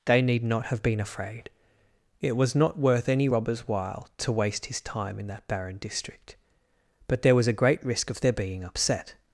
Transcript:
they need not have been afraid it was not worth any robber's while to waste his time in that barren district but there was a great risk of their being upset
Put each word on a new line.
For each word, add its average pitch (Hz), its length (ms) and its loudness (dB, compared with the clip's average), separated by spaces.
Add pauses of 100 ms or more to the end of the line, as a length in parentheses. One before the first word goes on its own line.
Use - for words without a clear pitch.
they 123 160 6
need 123 220 2
not 113 240 0
have 120 160 -4
been 110 200 0
afraid 101 480 -10 (720)
it 120 160 0
was 127 180 2
not 151 240 2
worth 127 300 2
any 135 200 2
robber's 117 420 -2
while 98 400 -4 (100)
to - 140 -2
waste 104 340 0
his - 140 -8
time 101 380 -6
in 104 100 -8
that 98 200 -12
barren 95 300 -6
district - 580 -12 (720)
but 127 140 0
there 127 140 8
was 120 120 4
a 120 40 2
great 127 320 2
risk 120 260 -2
of 117 100 -8
their 127 120 2
being 95 340 -6
upset - 500 -2 (180)